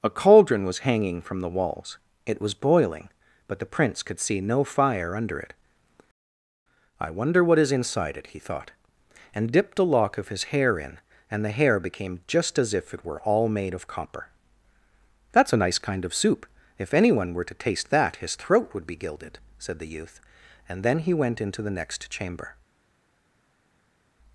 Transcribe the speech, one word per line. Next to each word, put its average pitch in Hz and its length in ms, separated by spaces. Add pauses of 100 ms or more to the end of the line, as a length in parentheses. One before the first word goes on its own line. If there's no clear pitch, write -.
A 110 60
cauldron 190 560
was 92 140
hanging 104 420
from 95 200
the 90 140
walls; - 440 (260)
it - 160
was 101 140
boiling, 135 540 (380)
but 101 120
the - 80
Prince - 340
could - 180
see 101 220
no 117 220
fire 104 520
under 104 240
it. - 140 (1500)
"I 78 120
wonder 147 320
what 170 160
is 143 120
inside 117 460
it," - 80
he - 140
thought, - 320 (640)
and 113 160
dipped 175 260
a 196 60
lock 127 340
of 101 120
his 98 160
hair 127 340
in, 73 180 (320)
and 107 160
the 104 60
hair 117 280
became 90 460
just - 320
as 113 160
if 95 220
it - 100
were 78 160
all 107 260
made 98 280
of 90 100
copper. - 440 (1040)
"That's 269 200
a 113 80
nice 90 160
kind 95 260
of 87 120
soup. - 320 (320)
If 98 160
anyone 135 400
were 87 100
to - 80
taste - 380
that 139 240
his - 200
throat - 380
would 82 140
be 87 100
gilded," 78 420 (200)
said 85 220
the 80 120
youth, 80 260 (480)
and 92 160
then 127 180
he 165 120
went 127 300
into 101 200
the 101 160
next - 320
chamber. - 460 (1800)